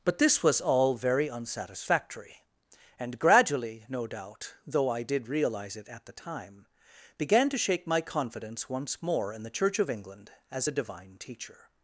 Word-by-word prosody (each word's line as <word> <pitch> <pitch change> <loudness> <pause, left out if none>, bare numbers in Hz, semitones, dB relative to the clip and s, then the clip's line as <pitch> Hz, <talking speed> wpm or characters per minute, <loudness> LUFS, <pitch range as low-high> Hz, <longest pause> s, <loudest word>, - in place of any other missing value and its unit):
But 180 - 0
this 295 -1 +6
was - - +4
all 130 0 +3
very 130 +5 +1
unsatisfactory, 120 -2 -4 0.6
and 125 0 -8
gradually, 130 - +5
no 125 -3 -5
doubt, - - -11
though 135 -2 +1
I 120 0 -3
did 135 -2 -3
realize 110 -8 -2
it 105 -2 -14
at - - -15
the - - -16
time, 100 0 -12 0.5
began 225 - +4
to 275 - -3
shake 185 -6 0
my 165 0 +1
confidence 115 -8 -6
once 130 +4 -5
more 165 - -1
in 110 0 -12
the 115 - -11
Church 195 - 0
of 205 - +1
England 100 -1 -9 0.2
as 130 +1 -2
a 150 - 0
Divine 95 -9 -7
Teacher. - - -13
130 Hz, 170 wpm, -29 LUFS, 110-160 Hz, 0.6 s, this